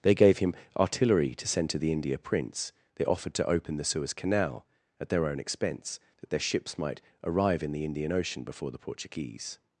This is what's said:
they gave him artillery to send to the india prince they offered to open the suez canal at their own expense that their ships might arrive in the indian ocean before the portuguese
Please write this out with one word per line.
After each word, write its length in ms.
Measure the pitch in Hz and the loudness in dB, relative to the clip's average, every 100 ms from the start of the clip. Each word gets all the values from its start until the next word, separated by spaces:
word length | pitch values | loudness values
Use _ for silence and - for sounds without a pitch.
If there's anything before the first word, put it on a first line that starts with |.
they 140 | 98 | 6
gave 240 | 101 101 92 | 8 8 8
him 160 | 92 - - - | 0 -2 -8 2
artillery 580 | 95 - 123 95 69 | 2 4 4 4 2
to 120 | 62 - | -2 -4
send 220 | 87 80 | -2 -2
to 80 | 76 | 0
the 120 | 80 | 0
india 260 | 78 69 67 | 0 -2 -4
prince 560 | - 92 60 - - _ _ | -2 -2 -2 -8 -10 _ _
they 100 | - | -4
offered 280 | - 90 - | 0 0 -2
to 100 | - | -2
open 320 | - 85 - 76 | 2 0 0 -4
the 60 | |
suez 300 | 73 80 71 | -2 -4 -4
canal 520 | - 92 104 80 58 _ _ _ _ | -4 0 2 0 -4 _ _ _ _
at 100 | 78 | -2
their 160 | 90 | 0
own 140 | 78 71 | 2 -2
expense 600 | - - 98 71 - - _ _ | -6 -4 -4 -4 -10 -14 _ _
that 100 | - | -4
their 100 | 76 | -4
ships 380 | - - - - | 0 -2 -4 -6
might 240 | 73 64 _ _ | -6 -6 _ _
arrive 400 | 85 87 98 85 | -2 2 2 2
in 80 | 76 | -2
the 140 | 73 | -4
indian 260 | 78 73 76 | -4 -4 -2
ocean 320 | 92 87 - | -2 -2 -6
before 280 | 62 - 69 | -10 -8 -8
the 60 | 62 | -8
portuguese 840 | - - - - 67 55 - - _ _ | -12 -12 -10 -8 -8 -10 -14 -14 _ _